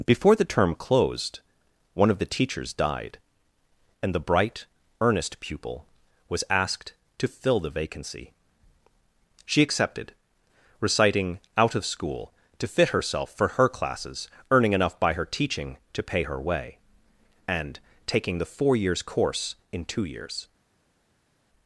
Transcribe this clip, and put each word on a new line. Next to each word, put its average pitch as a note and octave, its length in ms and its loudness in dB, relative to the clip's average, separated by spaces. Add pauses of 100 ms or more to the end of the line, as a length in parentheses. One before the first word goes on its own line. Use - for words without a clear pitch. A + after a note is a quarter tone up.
Before F#3+ 300 6
the G3+ 100 0
term F#2 280 2
closed D#2 680 0 (520)
one G2+ 160 4
of G2 80 2
the F2+ 80 0
teachers - 480 -4
died, C#2+ 460 -4 (800)
and F#2+ 140 -2
the E2 120 -2
bright, F#2 380 2 (340)
earnest A2 400 0
pupil B1+ 460 -10 (440)
was F2 200 -2
asked - 440 0 (240)
to - 100 -2
fill B2+ 320 0
the D#2+ 100 -4
vacancy. D2+ 640 -8 (1120)
She - 160 2
accepted, - 520 -2 (640)
reciting G2+ 600 2 (180)
out A#2 180 4
of G#2 100 -2
school C2 480 -8 (260)
to G#2 80 -2
fit - 220 2
herself - 460 -2
for F#2+ 140 2
her C3 180 4
classes, C2+ 600 -8 (200)
earning A#2 240 6
enough F#2 260 2
by E2+ 140 2
her E2 120 -4
teaching D2 520 -6 (160)
to - 80 -4
pay F2+ 220 -2
her C#2 180 -6
way, D2 360 -4 (680)
and D#2 320 -4 (280)
taking G#2 300 0
the E2+ 80 0
four C#3 300 2
years' F#2 280 0
course - 520 -2 (160)
in F2 140 -6
two A2 200 -4
years. - 420 -12 (1200)